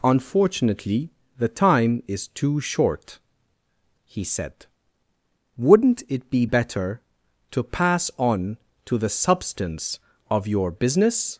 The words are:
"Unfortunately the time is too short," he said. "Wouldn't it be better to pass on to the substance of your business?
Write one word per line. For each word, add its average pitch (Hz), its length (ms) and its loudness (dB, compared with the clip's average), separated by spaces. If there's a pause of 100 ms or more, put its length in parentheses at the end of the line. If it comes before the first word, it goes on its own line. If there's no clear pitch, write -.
"Unfortunately 127 1080 0 (260)
the 117 100 0
time 120 600 2
is 98 200 -6
too 147 320 -2
short," - 580 -2 (880)
he - 180 -8
said. - 420 -8 (920)
"Wouldn't 220 520 6
it 131 220 -6
be 123 160 2
better 113 580 -2 (500)
to 120 120 -2
pass 175 540 -2
on 107 400 -2 (280)
to 123 120 -2
the 107 120 -2
substance - 880 -4 (280)
of 104 180 0
your 101 240 0
business? 151 680 0